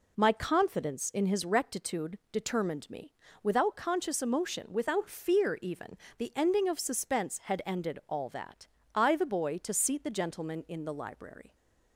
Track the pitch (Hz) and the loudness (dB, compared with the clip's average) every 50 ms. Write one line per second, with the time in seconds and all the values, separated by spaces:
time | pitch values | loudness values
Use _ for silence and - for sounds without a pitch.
0 | _ _ _ - 214 220 220 - - - 311 349 392 370 - 190 - 151 135 - | _ _ _ 4 4 4 4 2 0 2 4 4 4 4 2 -2 -2 -2 -4 -4
1 | - - - 202 202 185 202 196 180 175 196 233 277 _ - 185 - - - 170 | -6 -4 0 2 2 4 2 2 2 2 2 2 2 _ -8 -8 -6 -4 -4 -4
2 | 156 165 180 - _ _ - 214 214 - - 226 202 175 156 147 - - - - | -4 -4 -8 -12 _ _ -6 -4 -4 0 0 0 0 0 -2 -4 -6 -10 -12 -12
3 | - - _ _ _ - - - - 208 196 240 330 415 - - - 339 349 370 | -12 -16 _ _ _ -20 -20 -4 -2 2 2 4 2 2 0 -2 -2 0 0 0
4 | - 339 294 - 269 240 240 294 359 - - - - - 185 220 240 - 320 403 | 0 -2 -2 -2 0 2 2 0 0 -2 -4 -8 -8 -4 -4 -2 0 2 0 0
5 | 415 - - - - - 349 403 392 254 165 - - 180 170 - - - - - | -2 -2 -14 -6 0 4 4 4 4 2 0 -2 -4 -6 -6 -6 -10 -14 -14 -16
6 | - - - _ 233 - _ 262 311 349 381 415 392 370 330 - - - 247 - | -18 -20 -6 _ -6 -4 _ 2 2 4 4 4 2 2 0 -2 -4 -4 -4 -4
7 | - _ 269 233 190 - - - - - 196 185 - - 185 180 160 170 - 143 | -2 _ 0 0 0 -2 -6 -10 -2 -2 -2 -2 -2 -4 -4 -2 -2 -4 -6 -6
8 | _ - 156 147 135 117 - 127 - - - _ - _ _ _ _ _ _ 208 | _ -6 -4 -4 -4 -6 -6 -8 -10 -10 -14 _ -20 _ _ _ _ _ _ 4
9 | 226 269 320 302 359 269 208 175 160 143 156 185 - - 196 - - - 277 285 | 4 4 4 4 2 0 2 0 0 0 -2 -4 -4 -4 -2 0 0 0 0 -2
10 | - 302 214 196 175 165 165 - 160 160 160 165 160 - 170 160 151 156 147 143 | -4 -4 -2 -2 -2 -2 -2 -4 -6 -4 -4 -6 -6 -8 -8 -6 -6 -6 -6 -6
11 | 123 104 - _ - 85 - - - - _ _ _ _ _ _ _ _ _ | -8 -10 -10 _ -16 -16 -16 -18 -20 -20 _ _ _ _ _ _ _ _ _